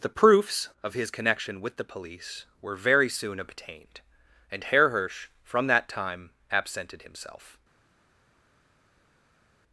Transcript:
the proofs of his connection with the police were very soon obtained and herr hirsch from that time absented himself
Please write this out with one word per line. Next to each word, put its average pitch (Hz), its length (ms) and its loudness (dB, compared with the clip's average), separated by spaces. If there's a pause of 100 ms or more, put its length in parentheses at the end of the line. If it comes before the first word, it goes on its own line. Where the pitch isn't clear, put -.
the - 80 -4
proofs - 600 6 (120)
of 104 140 -8
his 117 160 -4
connection 110 500 -2
with 110 160 -8
the - 60 -6
police - 640 -12 (120)
were 101 160 -6
very 127 320 4
soon 104 320 -6
obtained - 600 -14 (480)
and 95 140 -8
herr 143 260 6
hirsch 98 380 -4 (160)
from 123 240 0
that 120 200 4
time 90 440 -8 (180)
absented 92 540 -4
himself - 560 -18 (2250)